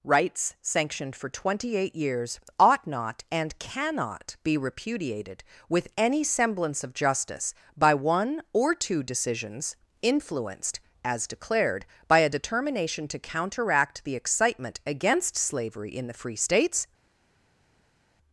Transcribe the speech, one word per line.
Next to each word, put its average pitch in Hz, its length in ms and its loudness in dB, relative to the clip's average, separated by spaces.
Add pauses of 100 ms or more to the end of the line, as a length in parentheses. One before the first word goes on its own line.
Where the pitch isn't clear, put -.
Rights 147 600 2
sanctioned 151 520 -2
for 139 140 -8
twenty 208 460 -4
eight 190 200 -2
years 127 440 -2 (200)
ought 233 280 6
not 117 440 -6
and 160 280 -2
cannot 254 840 -6
be 156 160 2
repudiated, 127 840 -6 (260)
with 175 260 0
any 262 280 2
semblance 190 600 0
of 127 120 -12
justice, - 580 0 (240)
by 151 160 8
one 180 480 0 (100)
or 269 220 2
two 165 300 -2
decisions, 117 720 -4 (260)
influenced, 165 760 -2 (260)
as 123 220 -2
declared, 120 580 0 (220)
by 160 100 8
a 156 140 6
determination 160 800 -2
to 147 100 -6
counteract 170 880 0
the 135 100 -4
excitement 127 680 -2
against 185 500 0
slavery 110 580 -4
in 127 140 -8
the 120 80 -10
free 113 220 -10
States... - 500 0 (1400)